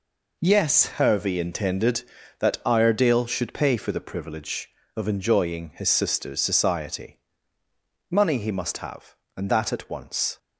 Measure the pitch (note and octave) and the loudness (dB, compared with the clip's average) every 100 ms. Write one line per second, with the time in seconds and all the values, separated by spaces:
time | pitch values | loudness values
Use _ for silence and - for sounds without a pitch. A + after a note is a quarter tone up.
0 | _ _ _ _ E3+ G3+ D3+ - - - | _ _ _ _ 2 4 4 2 0 2
1 | C3 G#2 G2 F2+ F2 E2+ G2 F#2+ A#2 B2 | 4 4 2 0 -2 0 0 2 0 0
2 | - - - _ G#2 - A#2+ A2+ A#2 A2 | -8 -20 -20 _ 0 0 0 4 4 4
3 | B2+ A#2+ A#2 - A#2 - C#3+ A#2+ - E2+ | 4 2 0 -4 -4 0 0 2 -2 -4
4 | - F2+ D#2 D#2 D#2 - - _ _ - | -4 -8 -6 -10 -8 -10 -10 _ _ -4
5 | G2+ G2+ G2 G#2+ F2 E2 E2 - G2 - | -2 -2 4 4 4 -4 -8 -6 -2 0
6 | F#2+ - C2+ C#2 - F2+ G2 E2+ D2+ - | 0 -2 -4 -4 0 2 2 0 -4 -10
7 | A1+ _ _ _ _ _ _ _ _ _ | -12 _ _ _ _ _ _ _ _ _
8 | _ F#3+ G3 C3 G#2+ F#2+ E2+ - D2+ - | _ 0 2 0 -2 -4 -4 -6 -10 -10
9 | - _ _ - F#2+ A2+ - A#2+ - D2 | -18 _ _ -8 0 0 0 -6 -6 -10
10 | C2+ - - - _ | -8 -6 -6 -8 _